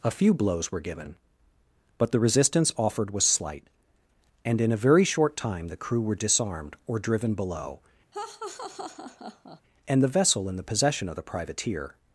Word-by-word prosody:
A 115 - 0
few 210 - +4
blows 85 - -2
were - - -5
given; - - -11 0.8
but 115 - +1
the 125 - +2
resistance 140 +8 +4
offered 110 -2 -2
was 100 -1 -1
slight, 75 -4 +2 0.7
and 115 -1 -1
in 115 0 +2
a 115 -1 -3
very 155 +8 +7
short 155 -4 +1
time 90 -8 -6
the 90 - -12
crew 120 -1 -3
were 110 -1 -2
disarmed 100 -9 0
or 115 - -3
driven 110 0 -2
below, 90 -6 -8 2.1
and 135 -1 +3
the 135 -2 +1
vessel 105 - +3
in 95 - -8
the 95 - -9
possession 115 +1 0
of 80 - -10
the - - -9
privateer. - - -8
115 Hz, 165 wpm, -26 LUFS, 95-135 Hz, 2.1 s, very